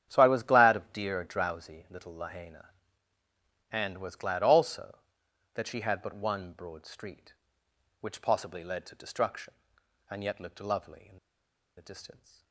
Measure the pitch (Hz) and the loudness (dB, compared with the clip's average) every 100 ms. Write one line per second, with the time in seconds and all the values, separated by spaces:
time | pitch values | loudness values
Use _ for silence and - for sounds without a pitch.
0 | _ - 131 131 - 127 117 107 - 107 | _ 6 8 6 6 8 10 6 -4 -6
1 | 98 95 85 101 87 85 - 80 87 90 | -4 -4 -4 -2 -2 -4 -12 -20 -16 -16
2 | 90 85 85 87 85 78 - _ _ _ | -14 -10 -10 -10 -16 -20 -20 _ _ _
3 | _ _ _ _ _ _ _ 110 101 92 | _ _ _ _ _ _ _ -4 -4 -6
4 | 95 - 98 90 107 160 - - - - | -12 -6 -4 2 6 6 4 -8 -14 -20
5 | _ _ _ _ _ - - 117 107 98 | _ _ _ _ _ -10 -8 -6 -4 -4
6 | 101 104 107 101 90 82 87 80 - - | -6 -6 -4 -4 -8 -14 -14 -14 -18 -14
7 | 104 85 - _ _ _ _ _ _ _ | -14 -14 -20 _ _ _ _ _ _ _
8 | 107 - - 107 92 87 85 90 - - | -12 -6 0 0 0 -12 -8 -8 -8 -18
9 | - - 113 - - _ _ _ _ _ | -12 -2 -2 -2 -18 _ _ _ _ _
10 | _ 101 101 - 87 - 101 101 - 76 | _ -6 -6 -6 -12 -12 -4 -4 -4 -20
11 | 98 95 _ _ _ _ _ - 87 98 | -20 -20 _ _ _ _ _ -20 -18 -18
12 | - - _ - _ | -18 -20 _ -20 _